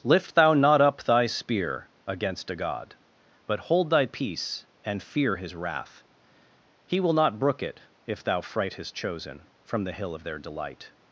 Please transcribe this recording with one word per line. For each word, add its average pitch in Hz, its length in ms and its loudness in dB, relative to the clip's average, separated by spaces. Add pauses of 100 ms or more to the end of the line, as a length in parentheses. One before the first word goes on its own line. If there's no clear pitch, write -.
Lift 143 300 4
thou 160 220 8
not 143 260 6
up 143 220 4
thy 120 240 4
spear 87 600 -4 (180)
Against 95 420 -6
a 92 60 -4
God, 80 400 -6 (500)
but 107 160 -2
hold 170 300 0
thy 147 160 4
peace, - 580 -8 (180)
and 101 200 -4
fear 131 320 -2
His 87 180 -10
wrath! 82 500 -8 (840)
He 185 120 0
will 175 140 2
not 156 240 2
brook 135 240 0
it, - 200 -8 (260)
if 107 160 -6
thou 92 180 0
fright 98 320 -4
His - 180 -12
Chosen 80 520 -8 (200)
from 110 180 -2
the 92 100 -4
hill 90 240 -8
of 80 120 -10
their 78 160 -8
delight. 76 540 -12 (180)